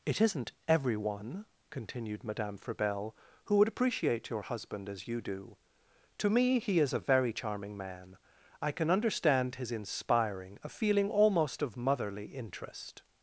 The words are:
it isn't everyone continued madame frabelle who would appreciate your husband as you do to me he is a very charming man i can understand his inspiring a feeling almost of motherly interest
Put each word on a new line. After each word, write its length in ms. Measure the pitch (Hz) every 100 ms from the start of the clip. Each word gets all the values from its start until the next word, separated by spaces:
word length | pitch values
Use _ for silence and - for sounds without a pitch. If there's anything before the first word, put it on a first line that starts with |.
it 160 | - 135
isn't 320 | 220 147 117 _ -
everyone 760 | 160 135 107 107 101 107 185 214 _ _
continued 540 | 131 110 127 110 107
madame 340 | 107 107 104 101
frabelle 560 | - 110 104 101 107 - - _
who 120 | - 208
would 100 | 208
appreciate 640 | - 247 - 147 117 -
your 100 | 110
husband 500 | - 117 - 104 98
as 200 | 98 -
you 120 | 117
do 360 | 101 95 101 104 _ _ _ _ _ -
to 100 | 208
me 300 | 226 254 254
he 200 | - 180
is 140 | 139
a 60 | 120
very 340 | 90 131 127
charming 420 | - 110 104 101
man 400 | 104 95 92 92 92 _ _ _ -
i 100 | 151
can 200 | - 160
understand 640 | 190 220 - 160 131 127
his 160 | 123 117
inspiring 840 | 117 104 - - 117 110 95 92 101
a 60 | -
feeling 420 | - 208 202 202
almost 500 | 208 214 190 147 -
of 160 | 131 113
motherly 500 | 123 135 104 101 107
interest 760 | 139 113 - - - - - _ _